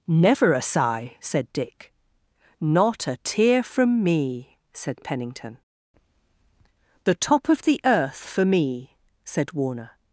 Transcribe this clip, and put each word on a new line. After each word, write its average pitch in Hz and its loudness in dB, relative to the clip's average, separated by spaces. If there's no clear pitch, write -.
"Never 175 4
a 127 0
sigh!" 120 -2
said - -4
Dick. - -8
"Not 180 2
a 127 -4
tear 240 2
from 240 0
me," 139 -2
said - -10
Pennington. 120 -10
"The 180 2
top - 0
of 320 2
the 294 0
earth 160 0
for - -2
me," 139 0
said - -4
Warner. 127 -6